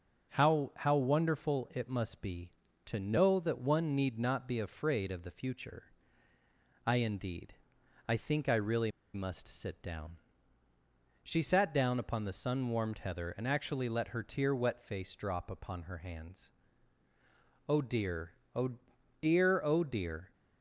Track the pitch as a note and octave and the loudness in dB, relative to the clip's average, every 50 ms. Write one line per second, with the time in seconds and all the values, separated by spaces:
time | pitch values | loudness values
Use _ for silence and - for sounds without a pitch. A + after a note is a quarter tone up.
0 | _ _ _ _ _ _ - - C#3+ D#3 D#3+ D3+ C#3 - - - - C#3+ D3 D3 | _ _ _ _ _ _ 2 4 6 6 6 4 0 -2 -6 -2 2 4 4 4
1 | B2+ B2+ C#3+ D#3 E3 E3 D#3 - - D#3 C#3+ C3+ A#2+ - - B2+ A#2 - C3 B2 | 6 4 4 4 4 2 0 0 0 -2 -2 -2 -2 -4 -6 -6 -6 -2 0 0
2 | A2+ - - - - G2+ F2 E2+ F2 F2 _ _ _ _ _ _ _ - - G#2 | 0 -2 -4 -8 -6 -6 -6 -6 -8 -12 _ _ _ _ _ _ _ -6 -4 -4
3 | G2 G2+ A2 D3 F#3 G3 F#3+ F#3+ E3 E3 C3 C3 B2 C3+ D3+ D#3+ E3+ D#3 C#3 C#3 | -2 2 4 6 6 6 6 4 0 -2 -4 0 2 2 2 2 2 2 2 2
4 | C#3 C3+ A2+ A2 A#2+ B2 C3+ B2+ - B2 B2+ A#2 G#2 - - - - D#3 C#3+ G#2+ | 2 0 0 0 0 0 0 -2 -2 -2 -2 -2 -2 -4 -6 -4 -2 0 0 0
5 | G2 F2+ F#2 F2 E2+ F2+ - - - C3 B2 - - - - - - _ _ _ | 0 -2 -4 -6 -8 -10 -10 -6 -6 -6 -6 -6 -10 -12 -12 -14 -18 _ _ _
6 | _ _ _ _ _ _ _ _ _ _ _ _ _ _ _ _ _ A#2+ B2 B2 | _ _ _ _ _ _ _ _ _ _ _ _ _ _ _ _ _ 0 2 2
7 | A#2 A2 G#2 F#2+ - F#2+ E2+ F2 - - - _ _ _ _ _ _ _ _ - | 2 0 -2 -2 -4 -6 -8 -8 -10 -14 -20 _ _ _ _ _ _ _ _ -12
8 | _ - A#2 A2+ - - D3+ D3+ C#3 - A#2+ A2 G2+ G#2+ A2+ A#2 A#2 A2 - _ | _ -2 -2 -2 0 0 -2 0 2 2 2 2 2 2 2 2 2 0 -2 _
9 | _ _ - G2 F#2+ F#2 F2+ - - - - - - F#2 E2+ _ - F2+ E2 D#2+ | _ _ -6 -4 -4 -4 -6 -8 -12 -12 -12 -8 -8 -8 -8 _ -8 -8 -6 -6
10 | D#2 D#2+ E2+ D#2+ _ _ _ _ _ _ _ _ _ _ _ _ _ _ _ _ | -8 -10 -12 -16 _ _ _ _ _ _ _ _ _ _ _ _ _ _ _ _
11 | _ _ _ _ _ - - E3 D3+ - F3+ F#3 G3+ D#3+ D3 C#3+ B2+ B2 B2 B2 | _ _ _ _ _ -2 0 0 2 4 4 4 4 4 4 2 2 4 2 0
12 | A2+ - B2 A2 G#2+ G2 F#2 - - B2+ B2+ C3+ B2+ A#2+ A#2 A#2 A2 A2 G#2+ - | -2 -2 -2 -2 -2 -4 -4 -4 -2 -2 0 0 0 0 0 0 0 0 -4 -4
13 | - G2 E2+ F2 E2+ E2+ - - A2 B2+ C#3 C#3+ - - D3 C3 B2+ A#2+ A2+ A#2 | -4 -4 -4 -2 -4 -6 -6 -4 -2 -2 -2 -2 -2 -4 -4 -2 -2 0 0 -2
14 | A2+ - - A#2 G#2+ - - C#3+ C#3 C#3 C#3 B2 A#2+ A#2+ A2+ - - - G#2+ F#2+ | -2 -2 -4 -6 -6 -6 -4 0 0 2 2 2 2 0 0 -2 -8 -6 -6 -6
15 | F#2 - - - - G2+ F#2 F2 - - F#2+ - - - F#2 E2+ E2 F2 F#2 E2 | -6 -8 -8 -6 -4 -2 -2 -2 -4 -6 -10 -10 -8 -8 -6 -6 -6 -8 -10 -8
16 | E2+ F2+ E2+ D#2+ D#2+ E2+ F#2 - - - _ _ _ _ _ _ _ _ _ _ | -8 -8 -10 -8 -10 -12 -14 -16 -20 -20 _ _ _ _ _ _ _ _ _ _
17 | _ _ _ _ _ _ _ _ _ _ _ _ _ - D3 D3+ C#3 A2+ B2+ A2+ | _ _ _ _ _ _ _ _ _ _ _ _ _ 0 2 2 2 0 0 0
18 | G2+ F#2 F2 E2 E2 E2+ _ _ _ _ _ B2 B2+ C3 A#2+ - _ - _ _ | 0 0 -2 -2 -4 -8 _ _ _ _ _ -2 -2 -2 -4 -8 _ -20 _ _
19 | _ _ _ _ - D#3 E3 F3+ F#3 F#3 F#3+ F#3 - D3 D3+ E3+ F3 C#3 B2 G#2 | _ _ _ _ 2 4 4 6 6 4 4 2 2 2 2 2 2 0 -2 -2
20 | F2+ E2+ D#2+ D#2+ F2+ - _ _ _ _ _ _ | -2 -2 -4 -8 -10 -16 _ _ _ _ _ _